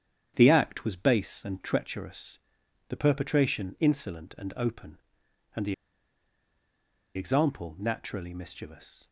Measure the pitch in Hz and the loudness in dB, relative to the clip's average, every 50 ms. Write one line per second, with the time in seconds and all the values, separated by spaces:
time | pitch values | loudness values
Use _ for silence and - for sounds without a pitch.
0 | _ _ _ _ _ _ _ - - 139 165 151 - - - - - 110 95 - | _ _ _ _ _ _ _ 8 8 10 10 6 4 2 -6 -6 -6 -6 -6 0
1 | _ 139 123 107 92 - - - - 98 95 92 - - - - - - - 104 | _ 2 2 2 0 -4 -12 -10 -8 -8 -8 -8 -4 -2 -2 -2 -2 -4 -10 -10
2 | 90 85 - - - - - _ _ _ _ _ _ _ _ _ _ _ - - | -10 -10 -12 -14 -16 -16 -18 _ _ _ _ _ _ _ _ _ _ _ -8 0
3 | - 147 139 143 135 - - 147 139 - - - 98 92 - _ 165 147 147 - | 2 2 2 2 -2 0 2 2 2 2 0 -4 -6 -8 -4 _ 2 2 2 2
4 | - 101 85 82 80 - - - 101 98 - - 120 120 - - - 80 78 _ | -4 -8 -10 -10 -12 -14 -14 -10 -8 -8 -4 -2 -2 -2 -4 -6 -16 -16 -18 _
5 | _ _ _ _ _ _ _ _ _ _ _ 117 104 101 98 _ _ _ _ _ | _ _ _ _ _ _ _ _ _ _ _ -4 -2 -2 -4 _ _ _ _ _
6 | _ _ _ _ _ _ _ _ _ _ _ _ _ _ _ _ _ _ _ _ | _ _ _ _ _ _ _ _ _ _ _ _ _ _ _ _ _ _ _ _
7 | _ _ _ 95 90 - 131 143 160 147 - - 87 82 80 90 101 117 113 - | _ _ _ -8 -2 0 2 2 2 2 0 -4 -10 -10 -8 -6 -4 -4 -4 -4
8 | - - - 98 87 87 87 90 - - - - - 78 80 - - - - - | -8 -8 -8 -6 -8 -8 -8 -10 -10 -10 -12 -14 -14 -14 -14 -18 -20 -20 -20 -20
9 | - _ | -20 _